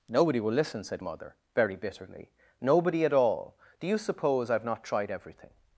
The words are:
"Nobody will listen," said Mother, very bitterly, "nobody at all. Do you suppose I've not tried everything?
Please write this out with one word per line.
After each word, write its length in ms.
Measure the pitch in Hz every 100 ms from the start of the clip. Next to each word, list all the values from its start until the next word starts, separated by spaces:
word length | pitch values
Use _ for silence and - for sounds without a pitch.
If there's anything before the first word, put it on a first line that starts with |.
| -
"Nobody 300 | 120 165 123
will 140 | 107
listen," 300 | 120 156 113
said 200 | 95 92
Mother, 340 | 92 80 - _ _
very 220 | - 107 95
bitterly, 540 | 104 - 98 95 - _ _ _
"nobody 440 | 127 165 170 165
at 80 | 156
all. 440 | 139 120 90 - _ - _
Do 60 | -
you 120 | 214
suppose 520 | - - 147 135 117
I've 140 | 110
not 180 | 117 113
tried 280 | - 110 101
everything? 400 | 92 - - - _ _